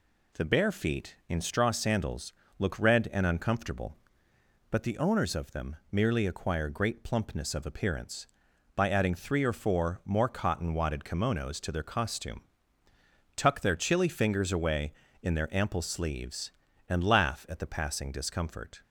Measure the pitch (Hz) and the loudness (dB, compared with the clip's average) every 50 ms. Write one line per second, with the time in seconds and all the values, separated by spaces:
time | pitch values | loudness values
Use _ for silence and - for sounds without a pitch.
0 | _ _ _ _ _ _ _ - 85 78 117 147 196 220 - - - 80 71 65 | _ _ _ _ _ _ _ -4 2 4 4 4 4 2 0 0 -2 0 0 -2
1 | - - - _ _ - 90 82 - - - 123 120 120 113 - - 110 110 101 | -4 -10 -20 _ _ -2 -2 -2 -2 0 2 2 2 4 2 0 0 2 2 2
2 | 80 67 60 62 - - _ _ _ _ _ - 98 92 - - 101 110 117 120 | 0 -2 -4 -6 -10 -14 _ _ _ _ _ -2 -2 -2 0 4 6 6 6 6
3 | 98 - - 98 92 87 85 82 - 113 113 123 - - 80 69 58 53 - _ | 4 2 0 2 2 2 2 2 0 -2 -2 -2 -4 -8 -8 -6 -8 -10 -12 _
4 | _ _ _ _ _ _ _ _ _ _ _ _ _ _ - 107 - 120 - - | _ _ _ _ _ _ _ _ _ _ _ _ _ _ -4 -2 -2 -2 -4 0
5 | 151 190 226 214 131 - - 82 67 - - 69 64 67 78 - _ _ - 101 | 0 2 2 2 0 0 -2 -6 -6 -6 -8 -8 -8 -8 -10 -12 _ _ 2 2
6 | 107 113 120 117 104 92 85 - - - 87 80 78 76 71 - 101 113 - - | 4 4 4 2 0 0 -2 -2 -2 -2 0 0 -2 -2 -2 -2 -2 -2 -2 -4
7 | _ - 123 113 104 - - 80 73 - - 76 - - - - - 101 76 64 | _ -2 -2 -2 -2 -2 -6 -6 -6 -4 -6 -4 -6 -6 -6 -2 -2 -2 -2 -2
8 | 60 - - - - _ _ _ _ _ _ _ _ _ _ - 98 95 98 98 | -6 -10 -12 -14 -14 _ _ _ _ _ _ _ _ _ _ 0 2 4 4 4
9 | 95 92 87 - - - 139 143 139 123 107 - - 107 92 87 82 85 87 - | 4 4 0 -2 -2 -2 0 2 2 0 -2 0 0 2 2 2 2 0 -2 -6
10 | _ - 98 104 120 127 - - - 92 82 - 85 85 80 80 80 78 76 71 | _ -2 2 2 2 2 0 -2 0 0 0 0 -2 -2 0 0 0 0 -2 -4
11 | - - - 85 107 135 113 76 67 67 78 - - - 80 80 76 - - 117 | -6 -4 -2 -2 0 0 -2 -2 -4 -6 -8 -8 -8 -6 -4 -6 -6 -4 -4 -4
12 | 117 107 - - - - - - _ _ _ _ _ _ _ _ _ _ _ _ | -4 -4 -6 -8 -8 -10 -10 -12 _ _ _ _ _ _ _ _ _ _ _ _
13 | _ _ _ _ _ _ _ - - 139 - - - 101 87 - - - 170 180 | _ _ _ _ _ _ _ 4 4 4 4 4 0 0 2 2 2 0 2 2
14 | 185 170 - - 117 107 101 98 98 90 95 85 82 82 78 73 73 76 - - | 2 0 2 2 2 2 4 2 0 0 0 2 2 2 2 0 -2 -4 -8 -14
15 | _ _ _ _ - 90 82 78 78 - - 95 104 110 - 90 80 - - - | _ _ _ _ -2 0 2 2 0 0 0 0 0 0 0 -4 -4 -4 -4 -2
16 | 85 78 69 62 62 62 - - - - _ _ _ _ _ _ _ - 90 90 | -2 -2 -2 -4 -8 -10 -8 -10 -10 -12 _ _ _ _ _ _ _ 0 0 2
17 | 87 101 113 107 87 69 65 - - - 80 - 92 - - - 78 71 - - | 4 6 6 6 6 4 -2 -6 -10 -12 -8 -8 -8 -8 -4 -4 -4 -4 -4 -6
18 | 71 69 64 67 - - - 90 85 82 - - 57 - - - _ _ | -8 -6 -6 -6 -8 -6 -4 -4 -4 -4 -6 -12 -14 -14 -16 -20 _ _